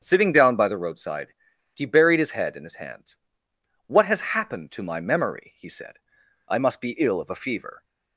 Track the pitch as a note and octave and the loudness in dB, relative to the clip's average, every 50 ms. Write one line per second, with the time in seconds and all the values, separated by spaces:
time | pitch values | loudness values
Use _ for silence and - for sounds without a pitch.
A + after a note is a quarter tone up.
0 | - - F3 F#3+ G#3+ F#3+ D3 D3+ C3 B2+ A#2+ G#2+ G#2+ G2 G#2 F#2 F2 E2+ D#2+ - | 2 2 2 4 4 6 6 8 6 6 6 4 2 2 2 -4 -4 -6 -6 -8
1 | - E2 D2+ D2+ C#2+ _ _ _ _ _ _ _ _ _ _ - D3 B2+ - D#3 | -8 -8 -8 -8 -8 _ _ _ _ _ _ _ _ _ _ -10 -8 2 4 6
2 | D#3+ E3 E3+ D#3 D#3 - - A2+ F2+ D2 C#2+ C#2+ D2 E2+ - - D#2 C2+ A1 - | 6 6 4 2 2 -2 -2 -2 -4 -4 -6 -10 -16 -16 -14 -14 -14 -14 -16 -18
3 | _ - - _ _ _ _ _ _ _ _ _ _ _ _ _ _ - B2+ G3+ | _ -20 -20 _ _ _ _ _ _ _ _ _ _ _ _ _ _ 2 2 2
4 | G#3 F3+ G#3+ - - - - A3 G#3+ _ B2+ F#2 D#2 - - - G2 E2+ E2 E2 | 2 2 -4 -6 -4 -6 -6 -6 -6 _ -10 -12 -12 -14 -12 -10 -8 -8 -8 -8
5 | E2+ G2+ D3 F3 C#3+ F#2+ D2 - - - _ _ - E2+ - - - - - _ | -4 -2 -2 -2 -2 -4 -8 -12 -18 -20 _ _ -16 -14 -12 -12 -14 -14 -20 _
6 | _ _ _ _ _ _ _ _ _ _ G2 A#2 C3+ B2+ - - - A#2+ A#2 - | _ _ _ _ _ _ _ _ _ _ -4 0 0 -2 -2 -2 -8 -8 -2 0
7 | D#3+ A#2+ F#2+ E2+ D#2 - F#2 - - C3 A#2+ F#2+ - - - - _ _ _ _ | 0 0 0 -2 -4 -6 -10 -10 -6 -6 -6 -6 -8 -14 -20 -20 _ _ _ _
8 | _ _ _ | _ _ _